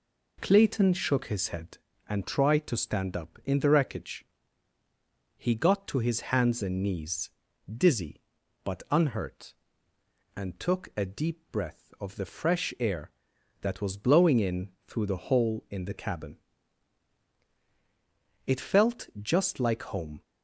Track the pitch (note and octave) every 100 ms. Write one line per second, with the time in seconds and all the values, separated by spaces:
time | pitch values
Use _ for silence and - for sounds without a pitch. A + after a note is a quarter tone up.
0 | _ _ _ - - G3+ A3 - F#3+ F#3
1 | - C3 - G2+ - E2 E2+ - _ _
2 | - G#2 - - C#3 D3+ - A#2 - G2+
3 | F#2+ F2+ E2 - - C#3 C#3+ D3 C#3 -
4 | - - _ _ _ _ _ _ _ _
5 | _ _ _ _ B2 A2+ E3+ G3+ - C3
6 | A#2 A#2 - C3 B2 A#2 F#2+ F#2 G2 F2+
7 | D#2 - - _ _ _ - A2+ F3+ A2+
8 | D#2 - _ _ _ _ - F#2 - D#3
9 | D3+ G#2 C#2+ _ - _ _ _ _ _
10 | _ _ _ - G2 F2 - F#3 - -
11 | F#2+ F#2+ D#3+ D#3+ _ G#2+ E2 - _ -
12 | G2 - F#2+ - D#3+ F3 - - A#2 E2+
13 | D2+ _ _ _ _ _ G2 - G2 G2+
14 | B2 D3+ F3+ A#2+ F#2+ F2+ F#2+ _ _ A#2+
15 | G2+ F2+ - B2+ A2+ A2 _ G2 F2+ F#2+
16 | - F2 D#2 - _ _ _ _ _ _
17 | _ _ _ _ _ _ _ _ _ _
18 | _ _ _ _ - C3 - G3 A3+ A#3+
19 | - G#2+ G#2 A#2 - - A#2+ A2+ - F#2+
20 | D#2 D2+ _ _